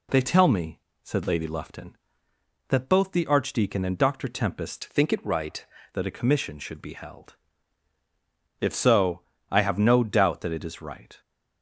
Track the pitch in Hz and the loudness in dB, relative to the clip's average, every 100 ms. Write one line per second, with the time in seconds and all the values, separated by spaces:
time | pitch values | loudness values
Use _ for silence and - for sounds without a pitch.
0 | _ 135 127 185 180 98 82 - _ _ | _ 0 4 4 4 4 -2 -10 _ _
1 | - 101 92 87 80 80 78 - 90 _ | -4 -4 0 -2 -2 -6 -8 -14 -16 _
2 | _ _ _ _ _ _ _ 131 - 190 | _ _ _ _ _ _ _ -4 2 0
3 | 190 175 160 143 127 - 101 101 92 90 | 2 -2 0 0 0 -2 0 0 -2 0
4 | 135 - 131 - 98 - 82 - - - | 0 0 -8 -4 -4 -4 -10 -10 -4 0
5 | 151 220 107 85 78 - - - - - | 0 0 -2 -4 -4 -12 -18 -20 -10 -6
6 | 92 - 120 143 - 73 - 78 78 - | -6 -2 0 0 -2 -12 -12 -12 -12 -12
7 | 78 76 - _ _ _ _ _ _ _ | -14 -16 -20 _ _ _ _ _ _ _
8 | _ _ _ _ _ _ 98 - 131 113 | _ _ _ _ _ _ -4 2 4 4
9 | 92 87 _ _ _ 104 101 95 107 123 | 2 -2 _ _ _ 0 2 2 4 4
10 | 110 104 95 82 87 80 82 - 76 62 | 2 2 2 2 -6 -4 -6 -10 -12 -14
11 | 58 - _ _ _ _ | -18 -20 _ _ _ _